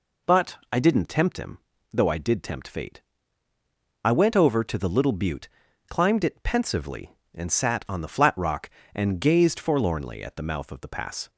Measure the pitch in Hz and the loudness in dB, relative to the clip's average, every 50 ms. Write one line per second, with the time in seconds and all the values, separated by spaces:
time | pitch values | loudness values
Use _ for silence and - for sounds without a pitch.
0 | _ _ _ _ _ - 180 185 - - - _ _ _ - 123 127 165 143 110 | _ _ _ _ _ 4 4 4 4 0 -10 _ _ _ -2 4 4 4 4 4
1 | 82 - - 156 160 185 - - - 50 53 - _ _ _ _ _ _ - 110 | 0 0 0 0 0 0 -2 -6 -10 -10 -12 -18 _ _ _ _ _ _ 0 2
2 | 104 85 78 82 76 120 117 85 - - - 67 - - - 78 62 - _ - | 2 2 2 0 0 0 0 0 -2 -10 -10 -10 -10 -10 -10 -10 -10 -10 _ -20
3 | _ _ _ _ _ _ _ _ _ _ _ _ _ _ _ _ _ _ _ _ | _ _ _ _ _ _ _ _ _ _ _ _ _ _ _ _ _ _ _ _
4 | - 117 120 135 196 226 220 208 170 135 107 113 113 - - 98 95 87 87 123 | 0 2 4 4 4 4 6 6 4 6 4 2 0 0 -4 -2 -2 2 2 2
5 | 139 143 110 82 98 90 73 - - - _ _ _ _ _ _ _ _ - - | 2 2 0 0 -2 -2 -2 -4 -10 -18 _ _ _ _ _ _ _ _ -2 0
6 | 170 196 220 214 180 143 _ _ _ - - 240 247 - - 87 67 71 65 55 | 2 2 2 0 0 -2 _ _ _ -2 -2 -2 -2 -2 -4 -4 -4 -6 -10 -10
7 | 50 - _ _ _ _ - - 87 85 - - - 120 120 110 - - 98 87 | -12 -16 _ _ _ _ -10 -8 -6 -4 -2 -2 0 -2 -2 -4 -6 -8 -8 -6
8 | 80 78 - - 143 147 - 95 87 82 76 71 - - _ - _ _ _ - | -8 -6 0 2 2 2 2 0 -2 -2 -4 -4 -8 -16 _ -20 _ _ _ -2
9 | 101 101 98 87 104 147 165 175 175 165 - - - - 151 143 113 90 80 76 | -2 -2 -2 0 2 2 4 4 4 2 2 -2 -2 -2 0 2 2 0 0 -2
10 | 69 60 57 53 50 - _ - 78 80 78 76 69 - - 65 - - - - | -4 -8 -10 -10 -12 -12 _ -8 -6 -4 -4 -6 -6 -10 -12 -14 -14 -10 -10 -8
11 | 55 - - - - _ _ | -8 -8 -10 -12 -14 _ _